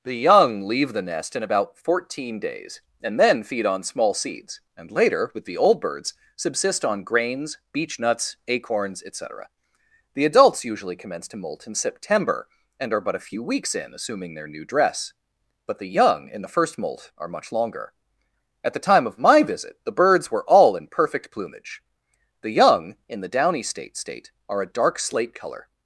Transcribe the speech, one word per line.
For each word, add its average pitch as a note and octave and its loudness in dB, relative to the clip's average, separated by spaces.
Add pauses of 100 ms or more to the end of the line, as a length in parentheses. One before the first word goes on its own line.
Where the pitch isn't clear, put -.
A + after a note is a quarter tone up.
The B2+ -6
young B2+ 6
leave B2 0
the G#2 -2
nest E2 -6
in A#2+ -4
about G2+ 0
fourteen C#3 -4
days, A#1 -8 (220)
and A2 -4
then F3 4
feed A2+ -2
on F#2+ 0
small G#2+ 0
seeds, - -10 (160)
and E2+ -18
later, B2 0
with G#2+ -10
the F2 -8
old F3 4
birds, C#2+ -8 (200)
subsist - -4
on G#2 -2
grains, A#2+ -2 (120)
beech D#3 -6
nuts, A#2 -2 (100)
acorns, G#2 -4
et - -16
cetera. - -14 (680)
The C#3 0
adults G#3 6
usually G2 -6
commence F2+ -12
to - -12
molt D#2 -10
in A2 -14
September C3+ -2 (320)
and A#2+ -4
are G#2+ 0
but F#2 -2
a - -10
few A2+ -8
weeks B3 -4
in C2+ -8
assuming F#2 -10
their D2+ -12
new D#2 -12
dress, - 0 (540)
but G#2+ -6
the G2 -12
young G2 2
in G#2 -12
the F#2+ -10
first E3 -2
molt D#2 -8
are E2+ -8
much E2+ -12
longer. A2+ -4 (680)
At - -2
the - -6
time F3+ 4
of G#2 -6
my G#3+ 6
visit - -6
the - -6
birds F3+ 4
were G#2+ -4
all D#3 8
in D#2+ -8
perfect - -2
plumage. - -12 (580)
The A2 -6
young A2 4 (120)
in A2 -10
the F#2 -8
downy C#3 0
state - -12
state - -12 (180)
are G2+ -2
a F#2 -10
dark A#2+ 0
slate - -4
color. - -14 (160)